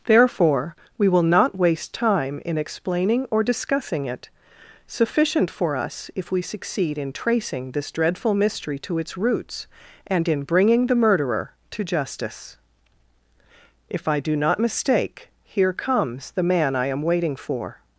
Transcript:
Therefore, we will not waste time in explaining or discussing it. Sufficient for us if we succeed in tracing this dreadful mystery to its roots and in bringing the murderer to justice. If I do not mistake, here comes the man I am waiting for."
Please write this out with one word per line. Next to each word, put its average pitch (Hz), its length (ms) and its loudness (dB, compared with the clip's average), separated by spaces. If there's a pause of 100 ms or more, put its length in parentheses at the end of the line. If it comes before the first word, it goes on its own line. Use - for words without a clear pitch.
Therefore, 170 680 4 (220)
we 202 120 4
will 175 140 4
not 175 340 4
waste 175 360 0
time 147 520 0
in 160 120 -2
explaining 185 760 -2
or 220 120 2
discussing 202 640 -2
it. 127 240 -8 (580)
Sufficient 277 640 0
for 151 260 -2
us - 380 -6
if 185 160 -6
we 185 120 0
succeed 180 560 -4
in 139 140 -4
tracing 143 600 -2
this 143 180 -4
dreadful 180 440 0
mystery 196 460 -2
to 165 180 -4
its - 180 -6
roots 190 500 -4 (400)
and 170 220 0
in 143 160 0
bringing 220 420 4
the 247 100 2
murderer 151 560 2 (200)
to 208 120 -6
justice. - 720 -6 (1300)
If - 200 -4
I 147 120 0
do 151 160 -2
not 147 240 0
mistake, 214 720 -2 (120)
here 185 300 0
comes 170 580 -2
the 180 120 -2
man 170 320 2
I 127 120 0
am 135 160 -2
waiting 165 340 0
for." 117 420 -6 (200)